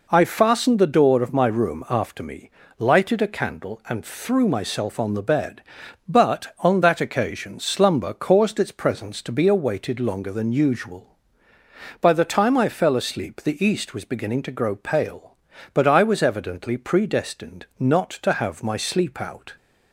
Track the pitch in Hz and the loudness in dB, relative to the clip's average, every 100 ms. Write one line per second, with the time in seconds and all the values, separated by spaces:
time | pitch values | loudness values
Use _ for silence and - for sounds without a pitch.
0 | _ 170 170 - 220 233 - 226 180 156 | _ 2 4 2 2 4 2 2 4 6
1 | 139 131 120 135 123 110 101 78 - 120 | 6 4 2 2 2 2 -2 -2 -2 -2
2 | 98 - 80 67 - _ _ _ 117 160 | -2 -8 -12 -14 -18 _ _ _ 4 4
3 | 190 226 208 - 107 76 95 110 - 110 | 4 -2 -2 -4 -8 -6 -12 -12 -8 -8
4 | - - - 262 233 113 92 - 107 - | -8 -14 -2 0 2 0 -2 -4 -4 -4
5 | 110 104 110 147 - - _ - - - | -4 -2 0 -2 -2 -12 _ -20 -20 -20
6 | - 240 165 131 - _ 175 190 170 160 | 0 2 2 0 -8 _ 2 4 4 2
7 | 135 135 95 87 101 101 - - 196 147 | -2 -2 -4 -6 -12 -10 -8 2 4 4
8 | 92 - - 190 214 214 196 - 147 107 | -2 -8 2 4 4 -2 -4 -2 -4 -4
9 | 101 - - 120 180 202 131 101 - 120 | -10 -12 -6 0 2 2 0 -4 -6 -4
10 | 120 95 98 104 113 123 147 120 - 90 | -4 -4 -6 -4 -2 0 0 0 -8 -16
11 | _ _ _ _ _ _ _ - - - | _ _ _ _ _ _ _ -20 -20 0
12 | 175 165 165 - 214 269 202 - 160 123 | 2 2 0 2 2 2 0 2 2 2
13 | - - 80 - - 147 202 151 - 107 | -2 -8 -10 -6 -6 -2 -2 -2 -6 -10
14 | - 117 107 127 143 131 113 98 - 156 | -8 -6 -4 -4 -6 -4 -4 -4 -2 -2
15 | 104 87 - _ _ - - - 139 151 | -2 -8 -20 _ _ -20 -2 2 4 4
16 | 220 208 139 104 98 90 - 123 - 180 | 4 2 0 0 -8 -8 -6 -6 0 0
17 | 208 135 - - 78 90 - _ 127 160 | 2 -2 -4 -14 -16 -16 -20 _ 2 2
18 | - - - - 104 90 110 107 - 180 | 0 -4 -2 0 -2 -4 -6 -4 -2 -2
19 | 170 - 95 90 - - _ _ _ | -2 -6 -12 -12 -20 -20 _ _ _